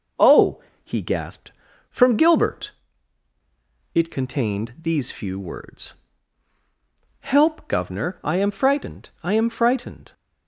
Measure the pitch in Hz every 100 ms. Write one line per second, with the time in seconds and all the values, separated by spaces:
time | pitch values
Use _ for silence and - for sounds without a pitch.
0 | _ - 233 277 95 - _ _ _ 113
1 | 87 87 78 - - _ _ _ _ -
2 | 254 226 320 294 107 - - _ _ _
3 | _ _ _ _ _ _ _ _ _ 165
4 | 165 - 131 147 110 101 113 120 165 160
5 | 123 - 98 95 90 64 - - - -
6 | _ _ _ _ _ _ _ _ _ _
7 | _ _ - 277 311 311 - 95 92 92
8 | 147 - - 175 202 - 262 285 - 80
9 | - _ 170 214 226 - 233 262 - -
10 | - _ _ _